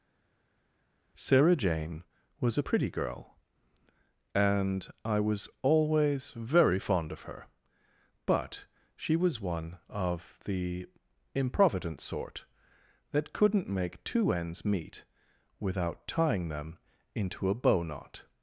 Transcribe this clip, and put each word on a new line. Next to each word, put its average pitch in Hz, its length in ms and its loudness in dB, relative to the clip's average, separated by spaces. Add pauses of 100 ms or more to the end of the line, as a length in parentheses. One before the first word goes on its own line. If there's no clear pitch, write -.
(1160)
Sarah 151 380 6
Jane 80 480 -2 (380)
was 120 160 0
a 147 40 0
pretty 147 300 0
girl 64 480 -6 (960)
and 98 540 2 (180)
I 107 140 2
was 104 280 2 (140)
always 151 680 2
very 117 480 2
fond 82 320 0
of 78 100 -10
her, - 240 -12 (800)
but - 400 -2 (300)
she - 200 0
was 165 240 0
one 85 380 -4 (100)
of 90 580 -4
the 90 440 -4 (460)
improvident 127 680 0
sort - 440 -8 (680)
that 151 200 -2
couldn't 202 380 2
make 92 340 -2
two 214 280 0
ends 85 340 -4
meet 101 400 -2 (540)
without 90 480 -4
tying 110 420 0
them 76 300 -6 (340)
into 95 340 -2
a 95 80 2
bow 117 280 2
knot." - 420 -10 (180)